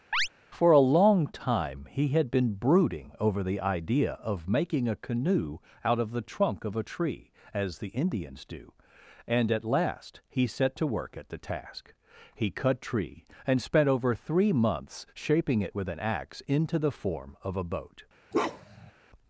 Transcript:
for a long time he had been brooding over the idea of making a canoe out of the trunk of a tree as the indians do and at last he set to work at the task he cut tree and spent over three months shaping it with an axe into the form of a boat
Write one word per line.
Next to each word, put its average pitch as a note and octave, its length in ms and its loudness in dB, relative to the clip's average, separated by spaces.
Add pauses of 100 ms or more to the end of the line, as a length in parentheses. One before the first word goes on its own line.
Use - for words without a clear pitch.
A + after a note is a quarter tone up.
(520)
for E3+ 180 4
a C3+ 200 8
long F3+ 380 6
time D2 600 -4
he C#3+ 200 0
had C#3+ 200 0
been B2 240 2
brooding G2+ 680 2
over G2+ 240 2
the F#2+ 160 -2
idea F#2 640 0
of F2+ 260 -4
making C3 400 0
a A2 80 0
canoe A#2+ 600 -2 (260)
out A2+ 160 2
of A2+ 120 -2
the A#2+ 100 -4
trunk C3 420 -2
of G#2 140 -4
a A2 60 -2
tree - 480 -6 (240)
as G2 240 -4
the G2+ 80 -6
indians G2 580 -4
do - 300 -12 (500)
and A#2 260 0
at A2 140 0
last B2+ 640 -2
he B2+ 160 2
set C3 300 -2
to E3 100 -2
work G2 320 -4
at - 120 -14
the D#2+ 100 -8
task - 560 -10 (400)
he G#2+ 160 0
cut C3 320 -2
tree D#2 460 -6 (180)
and C3 160 2
spent D3 300 2
over B2 240 2
three F#3 400 0
months G2+ 600 0
shaping D3 460 0
it F2+ 120 -4
with F#2+ 160 -4
an E2 80 -6
axe F#2+ 440 -6
into D3+ 360 0
the D3 140 0
form C#2+ 500 -6
of F#2 140 -4
a F#2+ 80 -2
boat E2+ 400 -8 (1300)